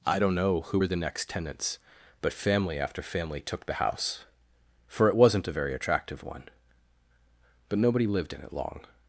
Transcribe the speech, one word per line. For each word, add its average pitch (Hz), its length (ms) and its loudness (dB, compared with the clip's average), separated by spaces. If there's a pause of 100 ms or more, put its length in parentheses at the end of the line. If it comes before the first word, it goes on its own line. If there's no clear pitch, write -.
"I 90 140 0
don't 98 160 2
know 90 260 2
who - 180 -2
were 95 120 2
the 90 100 -2
next 82 320 -6
tenants, - 500 -6 (420)
but 78 120 -2
family 98 460 0
after 71 240 -4
family 80 380 -4
took - 260 -8
the - 80 -4
house, - 500 -4 (640)
for - 220 4
it 98 80 2
wasn't 107 320 8
a 87 60 -4
very 71 200 -2
attractive - 500 -4
one, - 220 -12 (1200)
but 101 100 0
nobody 120 280 4
lived 98 260 -2
in - 80 -12
it - 120 -14
long. - 280 -6 (280)